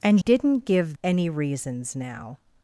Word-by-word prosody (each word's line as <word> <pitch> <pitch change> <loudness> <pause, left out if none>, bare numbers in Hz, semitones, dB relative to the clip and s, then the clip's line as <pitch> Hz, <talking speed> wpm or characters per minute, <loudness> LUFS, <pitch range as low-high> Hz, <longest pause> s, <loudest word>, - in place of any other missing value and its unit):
And 205 0 +6
didn't 250 +5 +3
give 180 -7 +1
any 180 -1 +1
reasons 135 -5 -5
now. 125 -1 -11
165 Hz, 135 wpm, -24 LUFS, 130-205 Hz, -, And